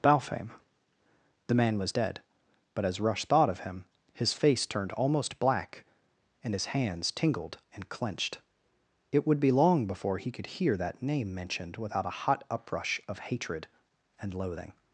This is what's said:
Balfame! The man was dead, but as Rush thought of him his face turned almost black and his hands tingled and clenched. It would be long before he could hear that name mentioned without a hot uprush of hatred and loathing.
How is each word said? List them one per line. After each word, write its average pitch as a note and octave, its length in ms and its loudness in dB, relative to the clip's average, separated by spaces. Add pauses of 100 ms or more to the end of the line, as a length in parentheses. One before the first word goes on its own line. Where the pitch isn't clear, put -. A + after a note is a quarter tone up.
Balfame! B2 480 4 (960)
The - 80 2
man A#2 240 4
was F#2+ 140 -2
dead, G2+ 320 -2 (520)
but G2+ 120 0
as F#2 160 -2
Rush A2 240 0
thought D3 240 4
of F2+ 100 -6
him F#2 240 -10 (300)
his - 200 0
face C#3+ 320 4
turned G2 280 -4
almost C3+ 460 0
black B2 440 0 (580)
and A2 120 -2
his F#2+ 120 -2
hands G2 460 -2
tingled F2 460 0 (160)
and G2 140 -10
clenched. - 500 -6 (760)
It C#3+ 140 2
would D3+ 140 4
be C#3 120 6
long C#3+ 340 6
before F#2+ 320 -2
he A#2+ 140 -6
could - 260 -12
hear D3 180 2
that F2 260 -4
name B2+ 320 -2
mentioned F2+ 440 -8
without G2+ 280 -4
a F2+ 100 -6
hot - 340 0
uprush - 580 -4
of G2+ 120 -8
hatred E2+ 480 -6 (540)
and G2 120 -6
loathing. F2 380 -6 (220)